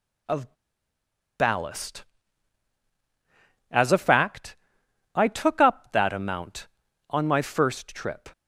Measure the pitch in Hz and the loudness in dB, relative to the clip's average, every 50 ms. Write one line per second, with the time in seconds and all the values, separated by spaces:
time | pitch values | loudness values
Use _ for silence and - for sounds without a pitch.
0 | _ _ _ _ _ - 151 143 127 - _ _ _ _ _ _ _ _ _ _ | _ _ _ _ _ -6 -6 -6 -6 -14 _ _ _ _ _ _ _ _ _ _
1 | _ _ _ _ _ _ _ _ 139 117 107 90 82 73 - - - - _ - | _ _ _ _ _ _ _ _ 0 0 2 -2 -6 -8 -10 -12 -14 -14 _ -20
2 | - _ _ _ _ _ _ _ _ _ _ _ _ _ _ _ _ _ _ _ | -20 _ _ _ _ _ _ _ _ _ _ _ _ _ _ _ _ _ _ _
3 | _ _ _ _ _ _ _ _ _ _ _ _ _ _ - 120 127 127 175 180 | _ _ _ _ _ _ _ _ _ _ _ _ _ _ 2 2 4 4 2 2
4 | - - 135 123 165 202 - - - - - _ _ _ _ _ _ _ _ _ | 4 4 4 4 4 0 -6 -18 -20 -20 -20 _ _ _ _ _ _ _ _ _
5 | _ _ _ - 214 226 - - - 311 302 - 294 262 - - _ _ - 110 | _ _ _ 0 0 0 -2 -2 -2 -2 2 4 2 2 2 0 _ _ 0 0
6 | 98 98 101 98 98 98 92 87 87 - _ - - _ _ _ _ _ _ _ | 0 0 -2 -4 -6 -4 -6 -6 -8 -10 _ -18 -20 _ _ _ _ _ _ _
7 | _ _ - 151 151 151 147 139 147 - - - 147 131 123 - - - - - | _ _ -4 -2 0 0 0 0 -2 -4 0 0 0 0 0 -8 -16 -18 -18 -10
8 | - 98 - - _ - _ _ _ | -8 -8 -10 -10 _ -20 _ _ _